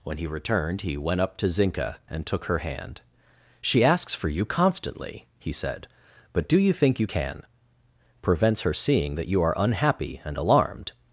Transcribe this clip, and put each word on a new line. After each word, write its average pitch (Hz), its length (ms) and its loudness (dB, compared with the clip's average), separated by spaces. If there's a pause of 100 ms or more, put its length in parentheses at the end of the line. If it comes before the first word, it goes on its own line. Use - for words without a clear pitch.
When 76 140 -6
he 82 100 -6
returned 80 540 -2
he 76 160 -4
went 85 240 -2
up - 160 -4
to 101 100 0
Zinka 87 500 0 (120)
and - 160 -6
took - 200 -4
her 87 140 0
hand: 80 420 -8 (600)
"She - 220 4
asks 165 320 2
for - 140 -4
you 82 160 0
constantly," - 800 -2 (100)
he - 140 -6
said, - 360 -6 (460)
"but 85 160 -2
do 165 80 6
you 196 160 4
think 135 260 2
you 110 80 2
can 71 380 -4 (800)
prevents 107 380 2
her 85 120 0
seeing 76 420 2
that 80 140 -4
you 92 140 2
are 82 140 2
unhappy 104 680 0
and 76 120 -6
alarmed?" 98 560 2 (200)